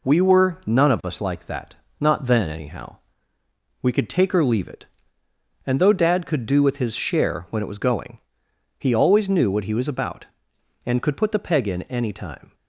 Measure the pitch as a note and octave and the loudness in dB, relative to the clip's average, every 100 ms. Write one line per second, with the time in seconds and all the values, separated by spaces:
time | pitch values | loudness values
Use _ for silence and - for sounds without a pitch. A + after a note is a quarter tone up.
0 | B2+ D#3+ F#3 F#3 F#3 E3 - A#2 D3 G#2 | 2 2 6 6 4 -2 0 2 4 2
1 | F2+ - G2 F2 - D2+ - - _ _ | -2 -6 -6 -6 -8 -10 -10 -20 _ _
2 | D3+ - B2+ A#2+ E2+ D#2 D2+ D#2 - - | 0 0 2 0 0 -6 -10 -12 -14 -18
3 | _ _ _ _ _ _ _ _ B2+ B2 | _ _ _ _ _ _ _ _ -2 -2
4 | A#2 - F#3 F3+ C3+ A2 - - - _ | -2 0 2 2 2 0 -2 -12 -20 _
5 | _ _ _ _ _ _ - C3+ F#3+ G3 | _ _ _ _ _ _ -4 2 2 2
6 | E3 F3+ E3+ D3 A2+ C#3+ C#3+ C3+ A#2+ - | 0 0 -2 -6 0 2 2 0 -4 -4
7 | - E3 G2+ D2+ F#2+ A2 G#2 G2+ B2+ A2+ | -4 0 -2 -4 -6 -6 -4 -4 -2 -2
8 | - - _ _ _ _ _ _ C3+ A2+ | -6 -18 _ _ _ _ _ _ 0 4
9 | D3+ G#3 G3 F#3+ A2 G2+ G2 A2 C3 B2+ | 4 4 4 2 2 0 -2 -2 -4 -4
10 | G#2 - - _ _ _ _ _ - A#2+ | -8 -8 -18 _ _ _ _ _ -2 0
11 | - C#3 G#3+ G#3 - D#3+ G2+ F2+ - B2 | -2 -2 -2 -2 0 -2 0 -4 -4 -4
12 | A2+ G2+ F2 - - _ | -4 -6 -10 -12 -18 _